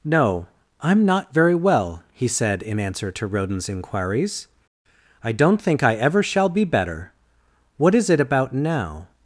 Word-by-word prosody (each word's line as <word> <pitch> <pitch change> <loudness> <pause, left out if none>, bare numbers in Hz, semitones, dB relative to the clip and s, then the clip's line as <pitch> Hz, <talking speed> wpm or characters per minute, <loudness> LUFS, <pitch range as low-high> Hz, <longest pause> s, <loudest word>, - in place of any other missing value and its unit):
"No, 130 - +1 0.3
I'm 200 +7 +4
not 190 0 0
very 165 +2 +5
well," 165 - +1
he 125 - -2
said 110 -5 -1
in 105 -1 -5
answer 95 0 -5
to 110 +4 -6
Roden's 95 -2 -4
inquiries. 100 - -4 0.8
"I 115 - -2
don't 165 - +3
think 165 -9 0
I 110 - +4
ever 145 - +2
shall 195 -1 +1
be 210 +4 +1
better. 90 - -3 0.7
What 165 +6 +4
is 235 -4 +3
it 165 -3 +4
about 135 -2 +1
now?" 130 - -4
130 Hz, 160 wpm, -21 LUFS, -, 0.8 s, very